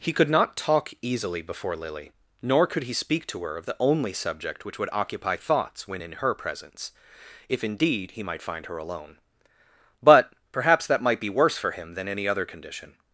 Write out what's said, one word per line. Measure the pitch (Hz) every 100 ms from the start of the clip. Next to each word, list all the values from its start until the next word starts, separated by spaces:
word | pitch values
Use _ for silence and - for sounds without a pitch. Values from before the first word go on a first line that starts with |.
He | -
could | 156 156
not | 156 214 -
talk | - 156 - -
easily | 123 123 101 87
before | 80 87 95
Lily, | 80 80 76 73 _ _ _
nor | 120 139
could | 170 165
he | 127
speak | 117 - 156 -
to | 95
her | 82
of | 80 92
the | -
only | 127 156 113
subject | - 92 78 82 76
which | 104 -
would | 101
occupy | 104 101 104 98
thoughts | 87 - 147 - - -
when | 92
in | 85
her | 78 135
presence. | 107 - 76 78 - - _ _ - - - -
If | 127 110
indeed, | 107 165 113 92
he | -
might | 95 82
find | - 82 78
her | 85
alone | 80 87 76 76 _ _ _ _ _ _ _ _
But, | - 143 - _ _
perhaps | 131 143 165 -
that | 131
might | 123 113
be | 107
worse | 101 156 -
for | 95
him | 90 82 87
than | 95
any | 101 101
other | 98 90
condition. | 82 76 - 76 _ _